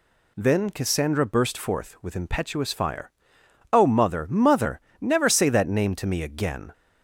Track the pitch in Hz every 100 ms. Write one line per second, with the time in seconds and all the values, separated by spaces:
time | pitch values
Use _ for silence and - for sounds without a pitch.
0 | _ _ _ - 113 170 208 - 123 -
1 | 147 147 127 117 123 - - 85 - -
2 | 90 92 87 - 165 151 135 - 85 60
3 | - _ _ _ _ _ _ 233 175 113
4 | 107 82 78 175 262 262 92 65 _ _
5 | 226 320 277 - 160 117 95 104 101 92
6 | 98 90 76 73 98 67 50 - _ _